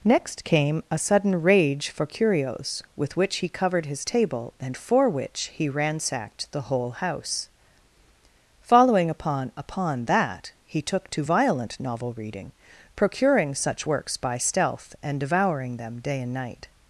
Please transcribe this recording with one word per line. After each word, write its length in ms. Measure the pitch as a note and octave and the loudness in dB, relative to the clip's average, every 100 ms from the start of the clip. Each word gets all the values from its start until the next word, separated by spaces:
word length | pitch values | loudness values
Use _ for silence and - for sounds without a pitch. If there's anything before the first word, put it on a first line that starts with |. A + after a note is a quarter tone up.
Next 400 | G#3 D4+ - - | 6 4 2 -14
came 380 | - D#3+ C#3+ D#3 - | 2 2 4 -2 -2
a 80 | D#3+ | -4
sudden 460 | - G3+ G3 F3+ | 4 4 4 2
rage 480 | E3 G3 D3 C#3+ - | 6 6 4 0 -6
for 160 | - D3+ | -4 -6
curios, 760 | - A3 F3 C3 - - - - | 0 2 2 0 -6 -8 -10 -12
with 200 | - C#3 | -6 -4
which 220 | - G3 - | 0 0 0
he 120 | F3+ | -6
covered 360 | - F#3 F3+ | -2 0 0
his 180 | D3+ C#3+ | -2 -8
table, 520 | - A#3+ G3 B2 A#2 _ | -2 0 0 -2 -8 _
and 160 | C3+ | -8
for 320 | B2+ - B3 C4+ | -8 2 4 4
which 440 | C#3 A#2 - - | 0 -4 -8 -10
he 160 | - D3+ | -4 -2
ransacked 800 | C#3 D3+ D#3 - B2+ G#2 - - | 0 -2 -2 -4 -6 -8 -12 -8
the 100 | D3 | -8
whole 300 | B2+ C3 B2 | -2 -2 -2
house. 580 | A#2+ F3+ C#3+ - - - _ _ _ _ _ _ _ _ _ _ _ | -4 -4 -4 -6 -8 -8 _ _ _ _ _ _ _ _ _ _ _
Following 500 | - A#3+ B3+ G#3 E3 | 4 6 8 4 2
upon 400 | D#3 E3+ C#3 C3 | -2 -2 -2 -4
upon 500 | - - - F3 C3 | -8 -10 -4 -2 -2
that, 480 | A#2 G3+ C#3+ F2+ - _ | 2 2 2 -6 -16 _
he 160 | _ D#3 | _ -6
took 280 | - F#3+ - | -2 -4 -4
to 120 | - | -6
violent 600 | D3 F3+ C4+ C#3+ A2+ - | 0 2 2 0 -4 -6
novel 320 | C3 A#2 A#2+ | -6 -4 -6
reading, 400 | A#2 G#2+ G2 F#2+ _ - - - | -6 -10 -10 -14 _ -20 -20 -20
procuring 600 | - G3+ - C4+ C4 D3 | 0 0 4 4 4 2
such 340 | C#3 D3+ - D3+ | -2 -4 -4 -2
works 320 | C#3+ - - | -2 -2 -6
by 180 | C3 A#2+ | -4 -2
stealth, 580 | - F#3+ D3+ A#2+ - - | -2 0 0 -2 -14 -10
and 160 | D3 C#3+ | -6 -4
devouring 600 | C#3 F3 G3 D3 B2+ A#2+ | 0 2 2 0 -6 -8
them 220 | A#2 A#2+ | -10 -8
day 200 | C#3+ C#3 | -4 -4
and 140 | B2 | -4
night. 340 | C3 B2 - - _ | -6 -8 -12 -18 _